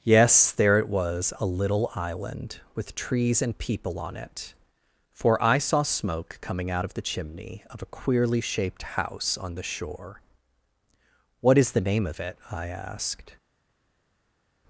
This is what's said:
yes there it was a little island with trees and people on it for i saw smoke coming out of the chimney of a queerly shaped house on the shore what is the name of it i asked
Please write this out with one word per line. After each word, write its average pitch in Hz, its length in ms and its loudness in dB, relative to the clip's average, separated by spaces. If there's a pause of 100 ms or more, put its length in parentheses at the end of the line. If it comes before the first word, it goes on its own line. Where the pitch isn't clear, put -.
yes 113 480 6
there 104 280 6
it 110 100 -2
was 90 500 -2
a 113 60 0
little 98 480 0
island - 640 -8 (140)
with - 220 -8
trees 120 440 0
and 120 160 -2
people 92 440 -4
on 87 200 -8
it - 380 -14 (580)
for 113 300 4
i 117 160 4
saw 147 240 2
smoke 85 580 -4
coming 90 300 -4
out 90 160 0
of - 80 -6
the - 100 -6
chimney 87 720 -8
of - 100 -14
a - 100 -10
queerly 120 500 2
shaped - 420 -4
house - 540 -4
on 90 180 -8
the 90 80 -8
shore 90 580 -10 (1160)
what 127 180 6
is 135 140 6
the 107 100 2
name 98 260 0
of 76 120 -8
it 87 180 -8 (140)
i 87 160 -8
asked 95 640 -8 (1400)